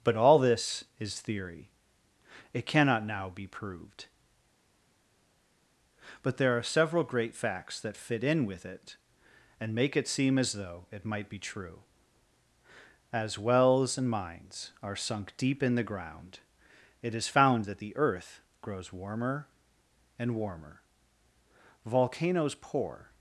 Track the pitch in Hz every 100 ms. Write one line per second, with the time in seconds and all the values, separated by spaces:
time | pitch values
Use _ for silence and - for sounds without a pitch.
0 | - 110 123 151 127 113 - - - _
1 | 104 - - 104 90 80 - _ _ _
2 | _ _ _ - - 127 - 156 143 117
3 | 107 104 95 92 95 - 104 87 80 -
4 | - _ _ _ _ _ _ _ _ _
5 | _ _ _ _ _ _ _ _ _ _
6 | - - 131 - 131 120 - 156 160 170
7 | 135 123 113 - 113 92 - - 110 -
8 | - 113 131 160 110 90 90 92 - -
9 | _ _ _ - _ _ 110 110 139 147
10 | 120 - 135 135 123 104 95 87 92 104
11 | 107 104 104 101 - 107 90 92 _ _
12 | _ _ _ _ _ _ _ - - _
13 | _ 117 110 104 107 123 127 131 127 -
14 | 127 110 87 82 92 - - _ 104 98
15 | - 110 95 - 131 139 131 120 104 101
16 | 82 80 90 - _ _ _ - _ _
17 | 117 113 - 139 135 120 101 98 107 117
18 | 143 90 - - _ _ - 95 90 90
19 | 98 110 123 139 143 _ _ _ _ _
20 | _ - 120 113 107 85 73 - _ _
21 | _ _ _ _ _ _ - _ 113 127
22 | 123 - 170 180 147 - - 147 92 57
23 | - _